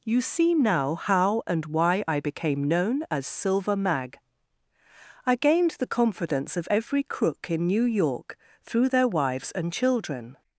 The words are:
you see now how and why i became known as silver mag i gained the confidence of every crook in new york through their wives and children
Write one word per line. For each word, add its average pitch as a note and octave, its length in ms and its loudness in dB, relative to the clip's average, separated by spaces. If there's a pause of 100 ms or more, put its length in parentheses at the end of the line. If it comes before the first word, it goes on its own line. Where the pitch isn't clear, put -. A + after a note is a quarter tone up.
you A3+ 180 0
see E4+ 340 0
now E3+ 400 2
how G3 500 0
and D#3+ 220 -2
why E3+ 400 0
i D3+ 120 0
became C#3+ 480 -2
known G3 440 0
as C#3 160 -2
silver G3 480 -2
mag F3+ 420 -2 (1080)
i B3+ 80 4
gained D#4+ 420 4
the C4 80 -2
confidence F3 720 -2
of F3 120 -4
every B3 340 0
crook - 480 -2
in E3+ 160 0
new G#3 160 2
york G3 540 -2 (260)
through B3 240 2
their B3+ 220 2
wives C3+ 420 -2
and E3+ 220 -4
children D3+ 640 -2 (200)